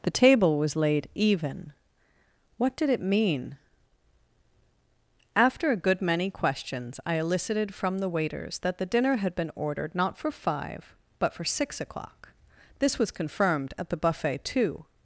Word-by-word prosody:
The - - 0
table 230 - +7
was 150 0 0
laid 150 -3 +2
even. 185 -6 0 0.8
What 255 +2 +1
did 305 0 0
it 250 - +2
mean? 185 - +1 1.8
After 260 - +5
a 240 - +1
good 190 +1 +1
many 175 +1 +1
questions 130 -7 -4
I 170 - 0
elicited 185 +6 -1
from 185 +1 -2
the 190 -1 -1
waiters 160 -3 -4
that 180 0 -2
the 185 - -3
dinner 245 +7 +3
had 190 -5 -2
been 165 -3 -3
ordered 150 +2 -5
not 185 +1 0
for 310 - -2
five, - - -5 0.3
but - - +1
for - - -9
six 290 - -1
o'clock. - - -11 0.5
This 280 -1 +2
was 225 -5 +1
confirmed 160 -4 0
at 180 - -7
the 175 - -2
buffet 165 0 -1
too. - - -1
185 Hz, 155 wpm, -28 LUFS, 155-215 Hz, 1.8 s, table